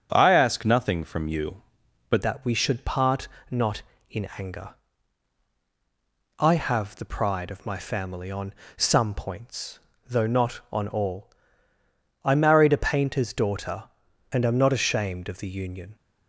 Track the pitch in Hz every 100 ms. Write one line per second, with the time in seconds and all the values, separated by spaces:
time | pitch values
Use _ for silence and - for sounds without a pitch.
0 | _ - 160 175 123 - 110 123 - 87
1 | 78 82 78 78 76 92 _ _ _ _
2 | _ 110 110 - 123 117 - 127 - -
3 | 131 135 - - - 123 113 104 - _
4 | _ 110 95 - 95 90 95 - _ _
5 | _ _ _ _ _ _ _ _ _ _
6 | _ _ _ - 151 170 - 117 101 -
7 | - - 104 92 90 95 - 95 - 107
8 | 92 90 92 98 98 - - - - 135
9 | 110 104 - 95 120 - - - _ _
10 | - 120 110 123 120 - _ 107 104 107
11 | 98 90 - _ _ _ _ _ _ _
12 | _ _ - 143 151 156 151 143 - 143
13 | 139 - 120 - 104 101 - 98 - _
14 | _ _ _ 127 117 123 135 131 - 110
15 | 101 90 90 90 98 95 92 92 90 110
16 | _ _